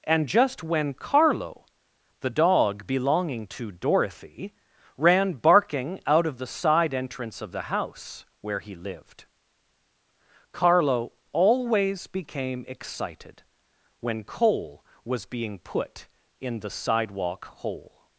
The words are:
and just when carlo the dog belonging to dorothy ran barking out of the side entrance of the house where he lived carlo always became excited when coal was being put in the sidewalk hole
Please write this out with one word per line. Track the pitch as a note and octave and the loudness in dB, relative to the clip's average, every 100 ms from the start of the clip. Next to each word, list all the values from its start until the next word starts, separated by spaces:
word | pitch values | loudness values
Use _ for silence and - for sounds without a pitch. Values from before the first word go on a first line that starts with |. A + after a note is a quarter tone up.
and | - D#3+ C#3+ | 0 0 2
just | G3+ C4 - | 2 2 0
when | D#3+ D#3+ D3 | -2 -2 -2
carlo | C3 - C#4+ D#4+ D3+ E2+ - _ _ _ _ _ _ | -6 2 4 4 2 -6 -10 _ _ _ _ _ _
the | C3 | -4
dog | A#2+ E3+ F3 G#2+ G2+ F#2 | 2 4 6 4 0 -4
belonging | C3 C3 E3 F3 A#2+ G#2+ | -2 2 2 0 -6 -8
to | - A2+ | -8 -8
dorothy | F2 C3 F#3 G#2 - D2+ D#2+ F#3+ _ _ _ _ - | -4 0 0 0 -6 -18 -12 -12 _ _ _ _ 2
ran | D#3+ F#3 G3 | 4 4 2
barking | C#3 D#3 F#3+ - C#3 C3+ F#3+ | 2 6 6 6 -4 -4 -6
out | - D#3 | 2 2
of | E3 B2 | 2 -4
the | B2+ | -10
side | - E3 D#3+ E3 | -2 2 2 2
entrance | C3 B2+ - A#2 - | -2 -6 -6 -8 -8
of | G#2 | -8
the | G2 | -8
house | G2+ G3+ C3+ - - - - _ | -4 -4 -6 -10 -16 -18 -20 _
where | G#2+ G2+ | -4 -4
he | G2+ | -6
lived | F2 F#2+ E2+ _ - - _ _ _ _ _ _ _ _ _ _ _ _ | -10 -8 -10 _ -20 -20 _ _ _ _ _ _ _ _ _ _ _ _
carlo | - F3 F3 D3 B2 A#2+ _ _ | 2 4 6 4 2 -2 _ _
always | D#3 F#3+ B3+ B3 G#3+ G3 G3 - | 2 4 4 2 2 0 -4 -6
became | F#3+ E3 C#3+ C3 B2+ - | -8 -6 -6 -4 -6 -8
excited | B2+ - - F#2 E2 - - _ _ _ _ _ _ | -12 -12 -8 -8 -8 -20 -20 _ _ _ _ _ _
when | A#2 A2 | -4 -4
coal | G#2 - A3+ C#3 D#2 D2 _ _ | -8 2 2 2 -4 -14 _ _
was | A2+ B2 | -6 -4
being | - A#2+ A2 G2+ | -4 -6 -6 -8
put | - - - - - _ _ _ | -6 -4 -4 -10 -20 _ _ _
in | B2+ A#2 | -8 -6
the | G2+ | -8
sidewalk | - - A2+ A2 G2 F2+ F#2 | -6 0 0 0 -4 -4 -6
hole | - - A#2 E2+ E2 _ _ | -14 -10 -8 -8 -12 _ _